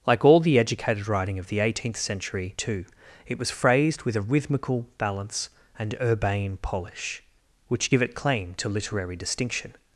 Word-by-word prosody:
Like 120 +2 +5
all 155 +4 +12
the 165 -6 +5
educated 115 -2 +1
writing 100 -2 -1
of 90 -1 -9
the 105 +1 -2
eighteenth 110 +1 0
century, 95 -2 -4
too, 95 -2 -3 0.4
it - - -4
was - - -1
phrased 145 +5 +4
with 120 -2 -2
a 110 - +1
rhythmical 130 0 -1
balance 100 -1 -3 0.3
and 110 +3 -5
urbane 100 -5 0
polish 95 -1 -6 0.4
which 120 - 0
give 135 -2 +4
it 120 - 0
claim 110 -11 -1
to 100 - -3
literary 100 -3 -4
distinction." 110 +6 -3
110 Hz, 165 wpm, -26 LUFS, 100-125 Hz, 0.4 s, all